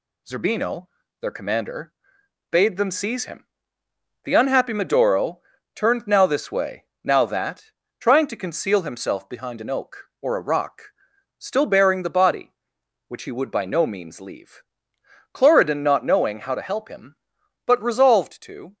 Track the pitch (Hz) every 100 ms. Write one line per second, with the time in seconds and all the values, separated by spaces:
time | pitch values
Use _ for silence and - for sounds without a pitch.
0 | _ _ - 127 180 220 92 131 - _
1 | _ _ 107 - 101 110 104 101 165 _
2 | _ _ _ _ _ 170 208 180 202 185
3 | 208 247 - - _ _ _ _ _ _
4 | _ _ - 190 269 262 247 214 160 139
5 | 110 98 127 180 _ _ _ - 214 240
6 | - 202 190 147 - 98 76 67 _ _
7 | 127 139 113 101 107 180 _ _ _ _
8 | 233 294 302 220 180 160 196 202 160 120
9 | 123 98 - 117 123 113 110 135 - -
10 | - _ 135 104 95 156 78 - - _
11 | _ _ _ _ - 262 269 196 196 185
12 | 170 180 185 - - _ _ _ _ _
13 | _ 120 - 120 127 107 95 151 147 98
14 | 82 80 98 69 50 - _ _ _ _
15 | _ - _ - 277 320 151 147 143 139
16 | 127 190 117 107 131 120 - 208 - -
17 | 135 _ _ _ _ _ - 240 226 226
18 | 262 220 147 - - 78 156 208